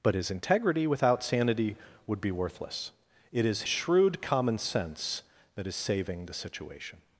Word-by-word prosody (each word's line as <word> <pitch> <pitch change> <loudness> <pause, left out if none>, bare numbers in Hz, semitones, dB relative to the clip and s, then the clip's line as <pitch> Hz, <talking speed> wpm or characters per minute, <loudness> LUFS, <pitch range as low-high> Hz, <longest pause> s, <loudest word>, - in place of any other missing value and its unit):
But 105 - +4
his 95 0 -2
integrity 160 - +2
without 125 -4 +4
sanity 120 -3 +1 0.3
would 105 -2 -3
be 100 - -1
worthless; 90 0 -5 0.4
it 120 -2 +1
is 110 -1 +1
shrewd 185 +2 +4
common 125 -5 +1
sense 80 -7 -2 0.3
that 100 - -7
is 95 - -5
saving 95 -4 -2
the 90 - -12
situation. - - -9
110 Hz, 150 wpm, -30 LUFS, 95-130 Hz, 0.4 s, But